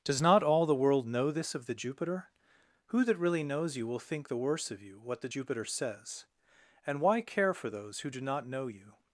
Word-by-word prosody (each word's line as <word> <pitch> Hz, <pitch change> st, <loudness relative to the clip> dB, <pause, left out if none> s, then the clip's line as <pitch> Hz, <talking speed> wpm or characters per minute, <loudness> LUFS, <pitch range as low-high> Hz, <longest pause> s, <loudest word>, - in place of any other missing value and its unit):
Does 140 Hz, -1 st, +1 dB
not 180 Hz, +7 st, +8 dB
all 160 Hz, 0 st, +5 dB
the 155 Hz, -, +4 dB
world 135 Hz, -2 st, +4 dB
know 120 Hz, +5 st, +1 dB
this 160 Hz, +1 st, -3 dB
of 135 Hz, -5 st, -8 dB
The 120 Hz, -, -3 dB
Jupiter? 170 Hz, +10 st, -5 dB, 0.6 s
Who 245 Hz, +3 st, +3 dB
that 225 Hz, -5 st, +2 dB
really 175 Hz, -2 st, +2 dB
knows 145 Hz, +1 st, -2 dB
you 115 Hz, -, -4 dB
will 120 Hz, +1 st, -4 dB
think 150 Hz, +4 st, -7 dB
the -, -, -4 dB
worse 150 Hz, +6 st, -1 dB
of 100 Hz, -, -10 dB
you 100 Hz, 0 st, -19 dB
what 125 Hz, +1 st, -7 dB
The 130 Hz, -, -5 dB
Jupiter 130 Hz, -2 st, -5 dB
says? -, -, -5 dB, 0.6 s
And 145 Hz, 0 st, -2 dB
why 205 Hz, +7 st, +5 dB
care 200 Hz, -5 st, +2 dB
for -, -, -7 dB
those 105 Hz, -1 st, -8 dB
who 145 Hz, -, -6 dB
do 130 Hz, -1 st, -9 dB
not 135 Hz, 0 st, -3 dB
know 130 Hz, +1 st, -5 dB
you? 105 Hz, -2 st, -14 dB
140 Hz, 230 wpm, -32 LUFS, 120-165 Hz, 0.6 s, not